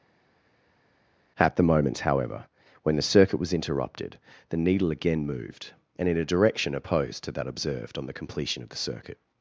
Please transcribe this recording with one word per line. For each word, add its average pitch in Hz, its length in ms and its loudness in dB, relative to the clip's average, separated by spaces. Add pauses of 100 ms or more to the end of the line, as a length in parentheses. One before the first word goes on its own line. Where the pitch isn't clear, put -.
(1400)
At 80 200 4
the 92 60 4
moment, 78 360 4
however, 64 460 -2 (380)
when 78 140 2
the 71 60 0
circuit - 360 6
was 87 140 -2
interrupted 76 640 -4 (320)
the 82 60 -2
needle 90 340 4
again 78 360 0
moved, 62 460 -10 (240)
and 90 100 -2
in 87 100 2
a 82 80 0
direction 87 500 2
opposed 69 480 -2
to - 80 -8
that 64 160 -6
observed 64 500 -6
on 69 100 -8
the 69 60 -12
completion 73 500 -8
of 57 80 -16
the - 60 -16
circuit." - 420 -10 (220)